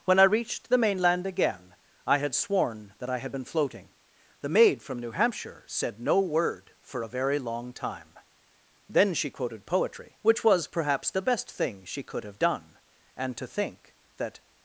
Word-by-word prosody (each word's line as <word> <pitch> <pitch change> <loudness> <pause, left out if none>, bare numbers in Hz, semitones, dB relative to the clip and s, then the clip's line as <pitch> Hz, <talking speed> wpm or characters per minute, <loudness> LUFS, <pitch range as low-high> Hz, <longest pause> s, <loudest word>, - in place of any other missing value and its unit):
When 185 -1 +5
I 190 - +10
reached 215 +5 +2
the 250 0 +5
mainland 185 -4 +3
again 90 - -1 0.3
I - - +6
had 145 -1 -2
sworn 110 - 0
that 125 - -6
I 125 - 0
had 135 +2 -7
been 135 -2 -5
floating. 150 0 -2 0.5
The - - -4
maid 450 -4 +6
from 125 - -6
New 120 -1 -6
Hampshire 230 - -1
said 105 - -3
no 120 - +3
word 170 -3 0
for 125 - -6
a 115 - -5
very 135 +4 0
long 120 0 -6
time. - - -8 0.7
Then 195 -2 +5
she 145 -2 0
quoted 115 -6 -6
poetry, 185 +2 -2
which 225 +1 +4
was 190 -8 +5
perhaps 145 -5 0
the 190 - -1
best 245 0 0
thing 95 -3 -4
she 140 +8 -6
could - - -7
have 105 -1 -13
done. - - 0 0.4
"And 130 -1 -4
to - - -6
think - - -5 0.2
that - - -6
145 Hz, 185 wpm, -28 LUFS, 120-190 Hz, 0.7 s, I